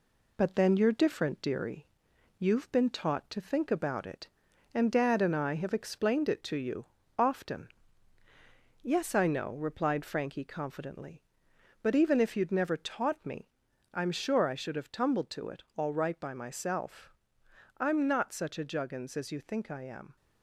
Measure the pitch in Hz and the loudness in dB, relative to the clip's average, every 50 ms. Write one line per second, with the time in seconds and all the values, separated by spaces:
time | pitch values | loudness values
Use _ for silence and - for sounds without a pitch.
0 | _ _ _ _ _ _ _ - 196 175 - 196 190 190 190 190 214 226 226 - | _ _ _ _ _ _ _ 0 0 2 4 4 6 6 6 6 6 4 6 4
1 | 320 311 - - 165 143 - - - 147 131 135 - 113 - 156 - _ _ _ | 2 2 4 0 -2 -2 -2 -4 -2 -2 -2 -2 -2 -4 -6 -10 -14 _ _ _
2 | _ _ _ _ _ _ _ _ 180 185 208 254 - _ - 254 247 247 - - | _ _ _ _ _ _ _ _ 2 2 2 2 0 _ 0 2 2 2 0 -2
3 | - 165 143 - _ _ - 208 - - - 294 311 - 208 165 - 147 131 110 | 0 0 0 0 _ _ -10 -10 -4 -2 -2 -2 0 0 0 0 0 -2 -2 -4
4 | - 95 - _ - _ _ _ _ _ _ _ _ _ - 233 233 226 208 240 | -6 -8 -12 _ -16 _ _ _ _ _ _ _ _ _ 0 2 2 4 4 4
5 | 240 247 233 202 196 175 160 151 147 143 151 156 180 196 226 220 - - - _ | 4 4 4 4 4 2 2 2 0 0 -2 -2 -2 -2 -4 -4 -4 -8 -6 _
6 | 214 214 240 302 302 254 - - - - 156 143 127 123 - - 120 _ _ _ | 0 2 2 2 2 0 0 -2 -4 -6 -4 -4 -2 -4 -6 -6 -8 _ _ _
7 | _ _ _ - 233 262 262 - - - 127 - - - _ _ _ _ _ _ | _ _ _ 2 2 2 2 -2 -8 -10 -10 -10 -10 -16 _ _ _ _ _ _
8 | _ _ _ _ _ _ - - - - - _ _ _ _ _ - 233 285 359 | _ _ _ _ _ _ -20 -20 -20 -20 -20 _ _ _ _ _ -2 0 0 0
9 | 330 - - 214 185 165 147 135 104 - 113 143 151 156 - - 170 151 147 151 | 0 2 0 2 2 2 2 0 -2 -6 -6 -6 -6 -6 -2 0 0 0 0 0
10 | 147 - - 156 143 139 - 147 131 - - 170 147 135 - - 147 139 - - | -4 -2 -4 -2 -2 -2 -6 -8 -10 -8 -8 -8 -8 -8 -8 -10 -12 -10 -12 -12
11 | 143 147 165 - _ _ _ _ _ _ _ _ _ _ _ _ - 220 220 285 | -14 -14 -16 -20 _ _ _ _ _ _ _ _ _ _ _ _ -2 2 4 4
12 | 330 302 294 247 226 - - 208 185 165 196 185 185 170 170 - _ - - - | 6 6 6 4 4 2 2 -2 0 2 2 0 2 0 -2 -4 _ -12 -6 -2
13 | 226 285 311 _ _ 143 131 - - _ _ _ _ _ _ _ _ _ - 180 | -2 -2 -2 _ _ -10 -10 -10 -12 _ _ _ _ _ _ _ _ _ -6 -2
14 | 180 180 170 - - - 277 254 180 135 131 - - 170 147 151 139 - - - | -2 -2 -2 -2 0 2 4 4 4 2 0 -4 -6 -6 -6 -6 -8 -8 -4 -2
15 | 240 285 269 190 - _ - - - - - - _ _ _ - 151 147 147 156 | 0 2 2 0 0 _ -6 -8 -8 -8 -10 -12 _ _ _ -2 -2 0 0 0
16 | 160 165 170 _ - 139 131 131 120 123 - - - 180 185 170 - - - - | 0 0 -2 _ -8 -8 -8 -8 -10 -10 -10 -6 -4 -2 -2 -2 -4 -8 -14 -20
17 | - - _ _ _ _ _ _ _ - - - - - _ _ 262 285 311 311 | -20 -20 _ _ _ _ _ _ _ -20 -20 -20 -20 -20 _ _ 0 2 2 2
18 | 285 277 285 254 - - - - 175 151 - - 151 143 - 151 139 127 139 127 | 2 2 2 2 0 -2 -4 -6 -6 -4 -4 -6 -6 -4 -2 -4 -4 -2 -6 -8
19 | 123 131 - 151 135 - 151 143 - - - 226 214 - 147 135 131 131 117 - | -8 -6 -6 -6 -6 -4 -8 -8 -8 -6 -6 -6 -6 -6 -10 -10 -10 -10 -12 -12
20 | - - - _ _ _ _ _ | -14 -16 -20 _ _ _ _ _